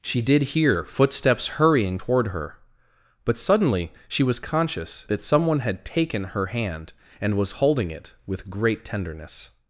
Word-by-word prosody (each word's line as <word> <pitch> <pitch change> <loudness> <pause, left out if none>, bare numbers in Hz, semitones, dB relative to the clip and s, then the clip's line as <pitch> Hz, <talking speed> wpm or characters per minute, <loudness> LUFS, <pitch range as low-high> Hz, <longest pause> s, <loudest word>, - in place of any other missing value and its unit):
She 125 - -1
did 140 +5 +4
hear 140 +1 +2
footsteps 135 -3 +3
hurrying 130 - +3
toward 125 +4 +1
her, 85 -7 -8 0.7
but 120 0 +1
suddenly 115 - +2 0.2
she - - +1
was 125 -2 +2
conscious 155 - -3
that 105 -1 -2
someone 155 0 +3
had 95 -7 -4
taken 160 - -2
her 95 0 -3
hand 95 -9 -5 0.3
and 105 -1 0
was 100 -1 0
holding 135 - +1
it - - -14
with 95 0 -7
great 110 +3 -1
tenderness. 80 -8 -7
115 Hz, 155 wpm, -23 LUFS, 95-140 Hz, 0.7 s, did